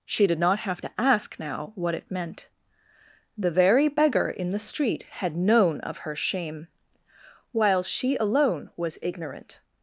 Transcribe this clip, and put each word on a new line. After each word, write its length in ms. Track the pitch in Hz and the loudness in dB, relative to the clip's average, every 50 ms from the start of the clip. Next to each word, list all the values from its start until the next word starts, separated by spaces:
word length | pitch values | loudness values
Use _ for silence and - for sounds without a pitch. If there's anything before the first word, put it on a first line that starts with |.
| _ | _
She 220 | - - - 208 | -6 2 2 2
did 120 | 170 170 151 | 2 4 2
not 200 | 170 175 196 208 | 2 2 2 0
have 220 | - 202 180 - | -2 -6 -6 -6
to 100 | - - _ | -8 -8 _
ask 420 | - 226 269 240 208 - - - - | -2 2 2 2 2 0 -8 -10 -10
now 340 | 156 151 131 - 151 190 220 | -8 -8 -6 -6 -8 -8 -6
what 200 | 202 170 170 165 | -4 -2 -2 -2
it 160 | - _ _ | -4 _ _
meant. 380 | 180 180 170 165 160 - - _ _ _ _ _ _ _ _ _ _ _ _ _ _ _ _ _ _ | -6 -6 -6 -6 -10 -14 -16 _ _ _ _ _ _ _ _ _ _ _ _ _ _ _ _ _ _
The 140 | 214 190 180 | -2 -2 2
very 380 | 151 175 180 185 220 269 302 302 | 4 4 4 6 6 4 4 2
beggar 400 | 294 - 302 302 - 180 175 165 | 2 2 2 4 4 2 0 0
in 220 | - - 180 175 | -2 -4 -4 -2
the 80 | 190 214 | 0 0
street 440 | - - - - 294 247 165 - - - | -2 -2 0 0 0 0 0 -2 -6 -14
had 260 | - - 202 175 151 | -8 -4 -4 -4 -2
known 440 | 170 180 196 226 233 202 170 151 139 | 0 2 4 6 6 6 4 2 -2
of 180 | - - 151 - | -6 -8 -10 -8
her 160 | - 160 147 | -8 -8 -6
shame, 520 | - - - - 185 175 156 156 151 160 _ _ _ _ _ _ _ _ _ _ _ - - - _ _ _ | -4 -4 -4 -4 -4 -6 -6 -8 -10 -14 _ _ _ _ _ _ _ _ _ _ _ -20 -20 -20 _ _ _
while 300 | - 226 214 208 190 185 | 0 2 4 4 4 2
she 340 | 185 - - - - 254 277 | 2 -2 -4 -2 0 0 0
alone 540 | - 220 208 220 277 302 240 175 147 - - _ | 0 0 2 2 2 2 2 0 -2 -6 -12 _
was 220 | - 170 165 160 - | -6 -4 -4 -4 -2
ignorant. 580 | - 180 175 175 165 143 143 - - - - - _ _ _ _ | -4 -4 -4 -4 -8 -10 -10 -12 -14 -16 -18 -18 _ _ _ _